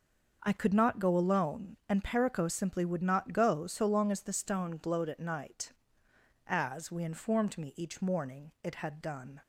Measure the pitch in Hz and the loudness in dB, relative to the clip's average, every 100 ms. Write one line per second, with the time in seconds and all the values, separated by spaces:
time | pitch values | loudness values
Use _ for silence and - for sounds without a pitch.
0 | _ _ _ _ 202 196 214 202 233 - | _ _ _ _ -2 2 4 6 4 4
1 | 190 175 180 196 156 - 196 - - 202 | 2 4 4 4 2 -2 -10 -16 0 0
2 | - 240 254 - 170 - 190 180 175 175 | 2 2 2 2 -2 0 -2 0 0 0
3 | 185 190 - 175 226 151 175 - 214 208 | 2 2 2 4 4 4 -4 0 2 4
4 | 208 196 - 190 - 196 175 160 165 170 | 2 0 -2 -6 -4 -2 -2 -4 -2 0
5 | 165 - 170 160 - - - _ _ _ | -2 -4 -4 -6 -8 -12 -14 _ _ _
6 | _ _ _ _ - 180 127 139 160 170 | _ _ _ _ -2 0 0 -4 -6 -4
7 | 165 160 - 220 208 - 147 - 170 - | -4 -4 0 2 2 -2 -8 -6 -8 -2
8 | 185 180 135 135 147 _ 175 - 160 151 | 0 0 -2 -10 -16 _ -8 -6 -8 -6
9 | 160 139 135 139 | -6 -6 -10 -16